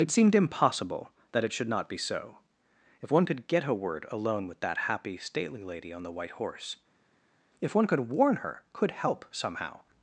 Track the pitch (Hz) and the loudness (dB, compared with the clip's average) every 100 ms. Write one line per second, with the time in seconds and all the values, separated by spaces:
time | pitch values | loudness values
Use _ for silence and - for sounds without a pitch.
0 | 160 - 214 208 165 - 139 - 92 82 | 2 6 8 8 4 4 2 2 -6 -6
1 | - _ _ 120 110 - 117 107 85 95 | -8 _ _ 0 0 -2 -2 -2 -4 -8
2 | - 90 113 - _ _ _ _ _ _ | -4 -4 -6 -18 _ _ _ _ _ _
3 | - 151 180 135 - 170 143 107 95 78 | 2 4 4 0 0 0 2 -2 -2 -4
4 | - 113 110 107 92 82 90 85 - 107 | -6 -4 0 -2 -4 -6 -4 -2 -4 -4
5 | 104 90 - 151 165 127 95 85 82 87 | -6 -10 -6 -6 -6 -8 -10 -10 -10 -10
6 | 87 87 87 - 101 - - - _ _ | -10 -8 -10 -6 -8 -8 -12 -14 _ _
7 | _ _ _ _ _ _ 160 208 220 147 | _ _ _ _ _ _ 0 2 4 2
8 | 117 151 285 226 78 - _ - 202 - | 0 4 4 4 -2 -10 _ -2 -2 0
9 | 160 - - - 107 82 76 - _ _ | -2 -2 -8 -6 -6 -6 -10 -10 _ _